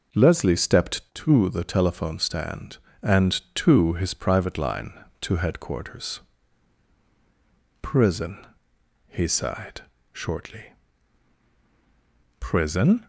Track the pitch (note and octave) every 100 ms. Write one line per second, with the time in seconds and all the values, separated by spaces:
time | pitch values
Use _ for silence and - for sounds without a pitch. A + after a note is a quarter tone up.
0 | _ G#2 C3+ F3 F#2+ E2+ - F2+ E2+ -
1 | _ - - C#3+ F#2 E2+ E2+ G2 F2+ -
2 | E2 D#2 - E2 D#2 - - - _ _
3 | - F#2+ F#2 - _ - - B2+ E2 E2
4 | F2+ - - F#2 F2+ - C2+ G1+ A1+ -
5 | - _ - F2+ E2+ - - B1+ - -
6 | - - _ _ _ _ _ _ _ _
7 | _ _ _ _ _ _ _ _ - C#3
8 | G#2+ D#2+ E2 G2+ - _ _ _ _ _
9 | _ - E2 - B1+ - G#2 - - _
10 | _ - - D#2+ - G#2+ - _ _ _
11 | _ _ _ _ _ _ _ _ _ _
12 | _ _ _ _ - F2+ D#2 F2 C#3 A#3